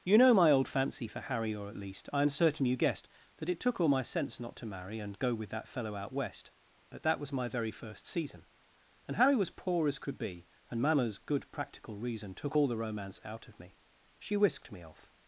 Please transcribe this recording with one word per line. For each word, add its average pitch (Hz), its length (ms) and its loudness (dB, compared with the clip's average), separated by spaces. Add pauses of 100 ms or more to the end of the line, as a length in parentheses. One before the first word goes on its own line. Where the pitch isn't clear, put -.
You 196 140 6
know 254 160 10
my 180 160 8
old 135 180 6
fancy 135 400 -2
for - 140 -8
Harry 113 320 -2
Or, 104 160 -6
at 104 60 -12
least, 98 360 -8
I 143 120 2
am 147 80 4
certain 147 340 2
you 127 100 4
guessed 127 320 0 (300)
That 165 120 -4
it 175 100 -2
took 247 200 0
all 170 80 4
my 135 140 4
sense 135 380 -4
not 117 180 -8
to - 80 -10
marry 101 340 -6
And 101 200 -6
go 123 160 2
with 107 140 -6
that 110 180 -8
fellow 110 280 -6
out 98 180 -6
west. 123 380 -6 (380)
But 123 140 -14
that 156 160 2
was 143 120 -6
my 127 160 -2
very 113 240 -2
first - 360 -12
season 131 400 -6 (600)
And 139 100 -4
Harry 269 180 6
was 196 160 0
poor 170 380 0
as 139 100 -2
could 135 200 -6
be, 90 280 -6 (240)
And 117 100 -2
mamma's 127 380 2
good - 320 -2
practical - 460 -8
reason 107 380 -6
Took 143 260 -2
all 147 120 6
the 117 100 0
romance 104 460 -4
out - 240 -10
of - 120 -20
me. 90 160 -16 (420)
She - 200 -2
whisked - 340 2
me 90 120 -10
off - 300 -18 (140)